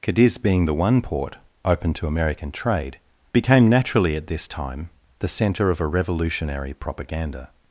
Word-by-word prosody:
Cadiz 120 +1 +4
being 95 -4 +2
the 80 -2 0
one 110 +11 +3
port 115 - -6 0.3
open 80 - +1
to 80 - -5
American 75 -2 -3
trade, 65 -1 -3 0.4
became 125 0 +7
naturally 115 -8 +3
at 75 0 -7
this 80 0 -2
time 70 +3 -9 0.3
the - - -3
centre 100 -2 +1
of 85 - -4
a 80 - 0
revolutionary 80 -5 -2
propaganda. 75 -2 -8
80 Hz, 155 wpm, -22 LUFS, 75-105 Hz, 0.4 s, became